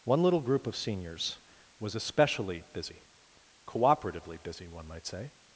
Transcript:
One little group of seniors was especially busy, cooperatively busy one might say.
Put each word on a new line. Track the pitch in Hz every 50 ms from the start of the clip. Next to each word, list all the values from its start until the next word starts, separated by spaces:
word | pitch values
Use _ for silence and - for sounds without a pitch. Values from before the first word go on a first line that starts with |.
| _
One | 117 127 156 175
little | 180 180 165
group | 131 123 139 135 -
of | 117 104
seniors | - - 120 104 95 90 82 82 80 - - - - _ - - - - - _ _
was | 110 104 107
especially | 113 - - - - 151 - - - 104 95 90 85 82 - -
busy, | - 82 - - - - _ - _ - _ _ - _ _ _ _ _
cooperatively | - - 113 120 135 147 - - 98 82 85 - 87 82 80
busy | - 87 82 - 92
one | 85 82 82 80
might | 78 82 82 -
say. | - - 90 120 147 _ _ - _ _